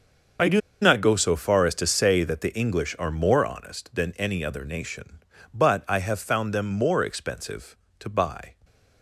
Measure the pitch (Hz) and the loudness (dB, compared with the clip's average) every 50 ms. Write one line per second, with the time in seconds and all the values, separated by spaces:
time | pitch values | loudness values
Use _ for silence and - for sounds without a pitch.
0 | _ _ _ _ _ _ _ - 175 180 175 214 - _ _ _ 208 185 139 104 | _ _ _ _ _ _ _ 0 2 4 4 2 0 _ _ _ 4 4 4 6
1 | 95 110 110 98 - - 85 80 - - 101 98 90 85 - - 87 87 - - | 4 4 4 4 2 0 0 0 2 4 4 6 4 4 2 0 -2 -2 0 2
2 | 110 101 95 87 85 78 80 - - 92 - 110 120 117 90 85 76 - - - | 4 4 4 4 2 0 -2 -4 -4 -6 -4 -2 -2 0 0 -2 -2 -4 -6 -6
3 | 90 80 80 78 82 92 123 143 - 55 - - - - - - - - - 87 | -6 -4 -2 0 2 4 4 4 2 -2 -6 -12 -14 -14 -16 -16 -16 -8 -6 -4
4 | 87 85 90 - 101 104 98 87 76 73 71 71 69 71 80 82 80 - - - | -4 -4 -4 -6 -4 -4 -4 -4 -4 -6 -8 -8 -10 -8 -8 -8 -8 -10 -12 -14
5 | - - - - _ _ _ - - _ - 113 156 147 101 95 - - 98 98 | -16 -20 -20 -20 _ _ _ -20 -20 _ -2 2 2 2 2 0 -2 -2 -2 -2
6 | 90 110 110 95 - - 123 113 110 107 101 104 101 101 98 101 117 156 185 139 | 0 -2 -4 -4 -2 -4 -2 -2 -2 -2 -2 -2 -2 -2 -2 0 0 0 2 0
7 | 76 - - - - - 62 - - - 52 55 - - - _ _ _ _ _ | -2 -2 -6 -8 -8 -10 -10 -10 -10 -12 -12 -12 -14 -18 -20 _ _ _ _ _
8 | - 107 104 101 90 78 - - - - - _ _ _ _ _ _ _ _ _ | -14 -4 -2 -2 -2 -2 -4 -14 -18 -20 -20 _ _ _ _ _ _ _ _ _